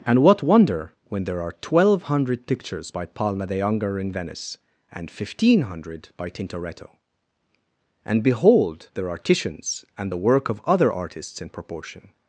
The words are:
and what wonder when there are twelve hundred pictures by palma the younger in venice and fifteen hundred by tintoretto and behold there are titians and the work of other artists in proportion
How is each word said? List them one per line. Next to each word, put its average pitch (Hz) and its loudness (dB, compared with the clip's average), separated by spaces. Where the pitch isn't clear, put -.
and 123 4
what 196 6
wonder 139 4
when 95 -4
there 90 -4
are 85 -6
twelve 185 2
hundred 131 -2
pictures - -6
by 90 -6
palma 98 -4
the 95 -4
younger 101 -2
in 95 -4
venice 87 -10
and 85 -10
fifteen 226 2
hundred 82 -10
by 87 -6
tintoretto 87 -8
and 110 2
behold 113 4
there 92 -6
are 87 -6
titians - -4
and 98 -6
the 92 -6
work 123 2
of 104 -6
other 165 2
artists 87 -10
in 82 -12
proportion 85 -14